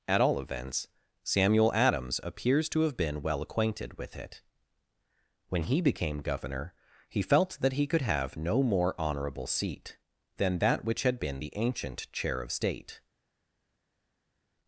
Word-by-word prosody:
At - - +4
all - - +4
events, 65 +1 -4 0.4
Samuel 110 +3 +5
Adams 65 -1 +3
appears 145 +5 +1
to 160 - +2
have 155 -5 +1
been 75 -3 -1
well 75 -1 -1
acquainted 110 0 -2
with - - -9
it. - - -11 1.1
When 90 -3 0
he 135 - +1
became 80 - 0
governor, 70 +4 -5 0.4
he - - -1
felt 150 - +3
that 135 0 +3
he 145 +2 +1
could 165 +2 +2
have 75 - -1
no 90 - +1
more 95 -7 +2
honorable 70 -3 -3
seat, - - -2 0.4
than 90 -2 +1
that - - +2
which 115 0 -1
had 125 -1 +2
been 70 -2 -4
the 75 - -8
ancient 110 - -3
Chair 65 - -2
of - - -6
State. - - -3
95 Hz, 150 wpm, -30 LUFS, -, 1.1 s, Samuel